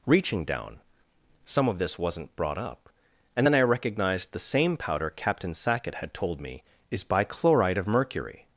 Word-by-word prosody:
Reaching 155 - +4
down, - - -6 0.7
some 135 -3 +3
of 105 - -3
this 90 - -2
wasn't 85 -2 -4
brought 75 -1 -3
up; - - -9 0.5
and 145 - +5
then 145 0 +7
I 135 - +7
recognized 105 -7 0
the - - -6
same 165 +5 +3
powder 80 - -3
Captain 85 +1 -3
Sackett 120 +6 -1
had - - -9
told 85 -4 -4
me 65 -3 -11 0.3
is - - -2
bichloride 100 - +3
of 100 - -3
mercury. 125 +4 -1
105 Hz, 170 wpm, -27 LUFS, 85-130 Hz, 0.7 s, then